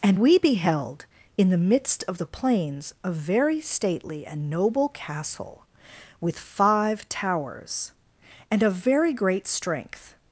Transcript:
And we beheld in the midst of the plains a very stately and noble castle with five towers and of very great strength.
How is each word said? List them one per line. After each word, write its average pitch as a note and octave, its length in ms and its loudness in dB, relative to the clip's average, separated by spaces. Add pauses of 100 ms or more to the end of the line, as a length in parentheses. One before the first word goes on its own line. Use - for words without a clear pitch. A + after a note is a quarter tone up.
And G3 160 4
we C#4+ 220 6
beheld D#3+ 680 0 (300)
in F#3 140 6
the F3+ 80 4
midst G#3 480 2
of E3+ 120 -6
the E3 80 -4
plains D#3 760 -4
a F#3 80 -2
very G#3+ 500 0
stately E3 640 -6
and D3 220 -6
noble A3 420 0
castle - 720 -12 (560)
with E3+ 180 -4
five G#3+ 720 0
towers - 840 -6 (580)
and G#3+ 120 4
of G#3 120 4
very C#4 380 2
great G3 340 -2
strength. - 680 -8 (180)